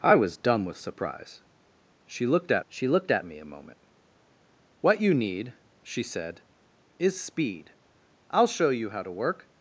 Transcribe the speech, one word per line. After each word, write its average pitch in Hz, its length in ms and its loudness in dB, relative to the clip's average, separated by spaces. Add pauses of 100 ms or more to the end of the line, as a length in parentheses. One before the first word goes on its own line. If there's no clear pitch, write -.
I 160 120 8
was 98 200 2
dumb 113 300 0
with 85 120 -10
surprise. - 640 -10 (640)
She - 200 -6
looked 165 260 0
at 95 160 2
she - 180 -6
looked 180 240 2
at 101 140 2
me 82 140 -14
a 76 80 -14
moment. 71 320 -18 (1040)
"What 202 200 4
you 202 120 4
need," 110 400 -2 (300)
she - 180 -6
said, 85 400 -8 (560)
"is 190 260 -2
speed! 98 500 -6 (580)
I'll 226 160 4
show 175 220 2
you 113 200 -2
how 101 140 -8
to 92 80 -8
work 117 360 -4 (140)